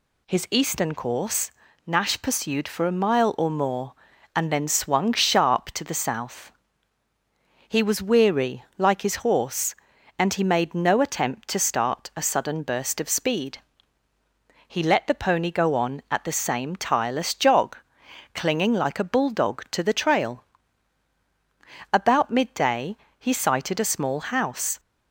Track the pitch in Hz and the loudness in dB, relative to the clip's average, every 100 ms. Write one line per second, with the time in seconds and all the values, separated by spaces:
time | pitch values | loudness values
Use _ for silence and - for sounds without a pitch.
0 | _ _ _ 180 - 233 269 - 165 - | _ _ _ -4 0 0 0 -2 -4 -4
1 | 123 120 208 - - _ _ _ - 170 | -4 -2 -2 -4 -6 _ _ _ -2 0
2 | 202 - - - - 139 147 - 170 180 | 0 -2 -2 -4 -2 -4 -4 -2 -2 0
3 | 196 233 226 - 160 156 139 127 131 _ | 2 4 2 2 -2 0 -2 -2 -8 _
4 | _ _ _ 170 165 147 147 - - 139 | _ _ _ -2 0 -2 0 -2 2 2
5 | 208 233 - 202 143 123 - - 156 160 | 2 2 2 4 4 2 -2 -12 -8 -4
6 | - 117 123 - - _ _ _ _ _ | -4 -4 -8 -14 -20 _ _ _ _ _
7 | _ _ _ _ _ _ _ 220 214 208 | _ _ _ _ _ _ _ 0 2 0
8 | 190 233 220 147 131 131 - - 190 190 | 4 6 6 4 -2 -4 -16 0 2 2
9 | 202 - 240 165 127 - - - _ _ | -2 -2 2 2 0 -4 -6 -8 _ _
10 | - - 190 196 190 170 170 175 175 214 | -20 -2 0 2 2 2 0 0 2 4
11 | 277 - 131 - - 190 - 131 120 - | 2 0 -2 -4 -6 -2 0 0 0 -2
12 | - - - 143 139 156 143 123 127 - | -8 -6 -2 -2 -2 -6 -4 -4 -4 -6
13 | 151 - 262 220 135 - _ _ _ _ | -4 -2 -2 -2 -6 -12 _ _ _ _
14 | _ _ _ _ _ _ _ 180 160 190 | _ _ _ _ _ _ _ -2 2 2
15 | - - - 170 170 170 165 131 123 139 | 2 -2 2 0 0 0 2 2 -2 -6
16 | _ - - - - 123 135 180 - 123 | _ -4 -2 -4 -2 -4 -4 -8 0 0
17 | 117 135 - - 269 220 - - _ _ | 0 -4 -6 2 4 4 2 -8 _ _
18 | - - - - 165 156 202 220 139 - | -20 -20 -16 -4 -2 2 2 2 0 -2
19 | 185 254 277 214 117 123 - - 175 - | 0 0 0 0 0 -2 -8 -2 -2 0
20 | 302 269 117 123 _ _ _ _ _ _ | 2 2 0 -6 _ _ _ _ _ _
21 | _ _ _ _ _ _ - - - 202 | _ _ _ _ _ _ -20 -20 0 2
22 | - 269 - 240 240 - 135 120 143 214 | 4 4 2 0 0 0 0 0 -6 -10
23 | _ _ 254 262 160 131 - 185 220 - | _ _ -4 0 0 0 0 -2 -2 -2
24 | 135 143 - 254 165 - - - _ _ | -2 -4 -4 -4 -4 -4 -6 -6 _ _
25 | _ | _